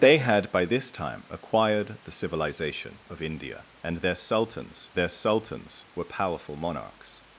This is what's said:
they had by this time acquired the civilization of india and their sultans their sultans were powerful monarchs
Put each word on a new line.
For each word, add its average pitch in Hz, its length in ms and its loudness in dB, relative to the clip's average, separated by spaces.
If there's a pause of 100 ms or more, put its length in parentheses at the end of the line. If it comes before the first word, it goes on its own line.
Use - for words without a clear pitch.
they 147 160 10
had 113 340 4
by 90 140 4
this 120 240 0
time 62 400 -8
acquired 107 760 0
the - 60 -8
civilization 78 960 -4
of 82 140 -12
india 78 460 -8 (160)
and 85 140 -4
their 90 180 0
sultans - 760 -2
their 87 180 2
sultans - 840 -2
were 85 120 -6
powerful 85 500 -4
monarchs 73 720 -8 (140)